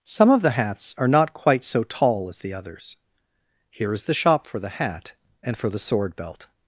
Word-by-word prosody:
"Some 215 Hz, +2 st, +6 dB
of 270 Hz, -2 st, +6 dB
the -, -, +3 dB
hats 105 Hz, -5 st, -2 dB
are 130 Hz, -, 0 dB
not 155 Hz, +4 st, +4 dB
quite 135 Hz, -4 st, +2 dB
so 120 Hz, -3 st, +4 dB
tall 100 Hz, -5 st, -1 dB
as -, -, -7 dB
the 95 Hz, 0 st, -9 dB
others." 90 Hz, -4 st, -10 dB, 0.7 s
"Here 105 Hz, -2 st, -5 dB
is 105 Hz, -1 st, -4 dB
the 160 Hz, -, -2 dB
shop 155 Hz, -1 st, +3 dB
for -, -, -9 dB
the -, -, -9 dB
hat -, -, -7 dB, 0.3 s
and 120 Hz, -2 st, -6 dB
for 110 Hz, -, -3 dB
the 105 Hz, +1 st, -6 dB
sword 100 Hz, -3 st, 0 dB
belt." -, -, -14 dB
115 Hz, 215 wpm, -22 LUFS, 100-145 Hz, 0.7 s, Some